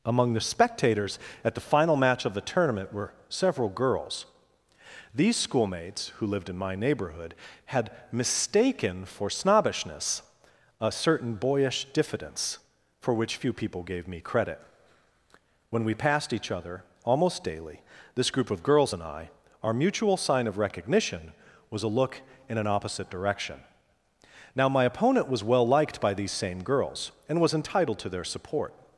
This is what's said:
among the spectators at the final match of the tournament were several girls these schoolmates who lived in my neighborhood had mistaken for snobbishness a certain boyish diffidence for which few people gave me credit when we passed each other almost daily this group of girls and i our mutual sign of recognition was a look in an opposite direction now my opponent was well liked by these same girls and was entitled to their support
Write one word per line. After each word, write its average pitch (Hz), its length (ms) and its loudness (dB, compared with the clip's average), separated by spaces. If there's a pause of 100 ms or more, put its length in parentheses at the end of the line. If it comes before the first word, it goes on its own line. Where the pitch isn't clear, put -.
among 120 300 2
the 110 80 0
spectators 117 760 2 (240)
at 120 120 0
the 117 60 -6
final 156 340 4
match 131 300 2
of 110 80 -2
the 98 80 -2
tournament 120 500 0
were 101 220 -8 (160)
several 139 400 0
girls 95 560 -2 (880)
these 185 240 2
schoolmates 95 800 -2
who 113 100 -2
lived 98 220 -4
in 90 80 -8
my 95 180 -4
neighborhood 95 600 -4 (300)
had 120 260 -2 (200)
mistaken 117 960 0
for 101 240 -6
snobbishness 123 920 0 (580)
a 110 120 0
certain 127 440 0
boyish 131 580 0
diffidence - 640 -4 (420)
for 127 140 0
which 113 240 -2
few 123 160 -4
people 95 300 -6
gave 87 240 -8
me 87 140 -10
credit 90 380 -2 (1080)
when 117 140 0
we 110 100 0
passed 147 400 0
each 107 160 -6
other 90 340 -8 (200)
almost 156 400 2
daily 80 380 -8 (340)
this 123 160 2
group 127 180 0
of 95 140 -4
girls 139 320 4
and 85 100 -6
i 80 280 -10 (320)
our 110 100 2
mutual 190 440 2
sign 127 300 2
of 98 100 -4
recognition 98 760 0 (380)
was 104 120 -4
a 110 60 0
look 127 320 0 (260)
in 113 100 -4
an 107 100 0
opposite 101 440 -2
direction 92 500 -4 (960)
now 135 140 4
my 135 160 6
opponent 202 440 2
was 120 140 0
well 120 240 6
liked 143 320 2
by 101 140 2
these 98 180 -2
same 92 320 -4
girls 104 480 -2 (160)
and 165 140 0
was 160 120 4
entitled 156 460 0
to 104 100 -8
their 87 160 -6
support - 480 -6 (240)